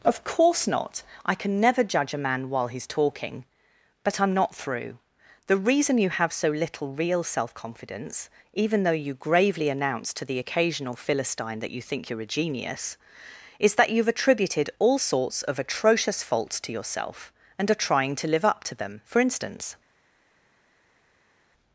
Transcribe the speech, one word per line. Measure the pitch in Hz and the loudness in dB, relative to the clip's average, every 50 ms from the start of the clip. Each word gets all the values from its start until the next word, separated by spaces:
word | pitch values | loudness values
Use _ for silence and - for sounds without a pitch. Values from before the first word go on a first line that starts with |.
| - | 2
"Of | - 240 - - | 0 0 0 -6
course | - - - 330 339 339 - - | -4 2 4 4 6 6 2 -2
not, | 214 147 - - - - - - - - - - | 0 -2 -2 -4 -6 -8 -12 -12 -12 -20 -6 -2
I | - 185 | -2 -2
can | - - 202 196 202 | -2 -2 -2 0 4
never | 214 240 247 - 240 | 4 4 4 4 0
judge | 190 - 160 143 135 - | 2 2 0 0 0 -4
a | 143 143 | -4 -2
man | 135 131 127 131 131 | -2 -2 -4 -4 -2
while | 135 131 123 | -2 -2 -2
he's | 117 120 127 - | -2 -4 -10 -10
talking. | - - 156 151 147 - - - 95 - 135 127 _ _ _ _ _ _ _ _ _ _ _ _ | -4 0 2 2 2 0 -4 -10 -10 -10 -12 -16 _ _ _ _ _ _ _ _ _ _ _ _
But | 208 - - | -4 0 2
I'm | 196 196 185 | 2 2 4
not | 190 185 - - | 2 0 0 -2
through; | - - 143 127 120 120 113 117 - _ _ _ _ _ - - _ _ | -10 -6 -6 -6 -4 -6 -10 -12 -16 _ _ _ _ _ -20 -20 _ _
the | - 190 | 0 0
reason | 196 190 233 269 285 285 - 262 233 | 2 4 2 2 2 2 2 4 2
you | 196 180 | 2 2
have | - - 175 160 - | 2 0 0 0 0
so | - - 160 | 0 0 0
little | 151 151 160 151 - - 151 139 135 | 0 0 -4 -4 -4 -8 -8 -8 -4
real | 147 165 170 180 175 165 | -4 -2 0 0 -2 -2
self | - - 139 117 117 - | -2 -2 -4 -4 -4 -8
confidence, | - - 113 117 - - - 95 104 120 - - - - - _ - _ _ | -12 -12 -12 -12 -14 -14 -12 -12 -10 -10 -10 -10 -10 -10 -12 _ -20 _ _
even | _ - 214 214 220 208 | _ -2 0 2 2 2
though | 190 175 165 | 2 2 2
you | 160 147 143 135 | 0 -2 -6 -8
gravely | - - 151 165 175 196 202 175 160 156 147 | -6 0 4 4 6 6 4 2 0 0 0
announce | 135 139 143 139 127 113 - - - | 0 0 0 0 0 -2 -4 -6 -8
to | - 143 | -8 -6
the | 131 131 127 | -4 -4 -6
occasional | 123 - - 170 170 170 151 143 139 127 120 | -6 -2 0 0 0 0 0 -4 -6 -6 -8
philistine | - - - 147 139 131 - - - 120 113 110 110 | -6 -2 -2 0 0 0 -4 -4 -6 -6 -8 -6 -8
that | - - | -8 -8
you | - 123 | -8 -10
think | 117 - 147 131 117 - | -8 -6 -8 -8 -6 -8
you're | 123 110 | -8 -8
a | 110 | -6
genius, | 104 - 143 165 165 139 117 98 87 131 - - - - _ _ - - - - - - - - - - _ | -4 -4 -2 -2 -2 -4 -4 -6 -6 -8 -8 -8 -10 -10 _ _ -20 -20 -20 -20 -20 -20 -20 -20 -20 -2 _
is | - 208 - | 4 4 6
that | - - - | 6 4 4
you've | 220 226 226 226 | 4 2 2 2
attributed | 226 - - 269 262 208 196 165 - 156 143 - - _ | 0 2 4 4 4 4 2 0 0 -2 -2 -2 0 _
all | 196 233 269 | 4 4 4
sorts | 269 - - - 131 131 - - - | 4 2 0 2 0 0 0 -4 -4
of | - - 135 139 | -4 -4 -4 -4
atrocious | 131 - - - - 220 220 - - 220 196 - | -4 -6 -4 2 4 4 4 4 2 -2 -2 -4
faults | - - - 113 - - - - | -2 0 0 0 0 -2 -6 -8
to | - - | -6 -6
yourself | 117 110 - - - - - - - - - - _ _ _ _ _ - | -6 -6 -6 -6 -6 -4 -6 -6 -8 -14 -18 -20 _ _ _ _ _ -4
and | 196 202 | 0 0
are | 214 - | 2 0
trying | - - 156 139 135 135 143 | 2 2 2 2 2 0 -2
to | - - 156 | -4 0 0
live | 156 160 180 | 2 4 4
up | 214 - - | 2 2 2
to | - - 127 | -6 -12 -8
them. | - 104 101 101 107 _ | -8 -8 -8 -10 -16 _
For | - - 233 | 0 2 2
instance | 254 254 247 - - 98 95 95 - - - _ _ _ _ _ _ _ _ _ _ _ _ _ _ _ _ _ _ _ _ _ _ _ _ _ _ _ _ _ _ _ _ _ _ _ _ _ _ _ | 2 2 0 -4 -6 -8 -8 -10 -12 -12 -12 _ _ _ _ _ _ _ _ _ _ _ _ _ _ _ _ _ _ _ _ _ _ _ _ _ _ _ _ _ _ _ _ _ _ _ _ _ _ _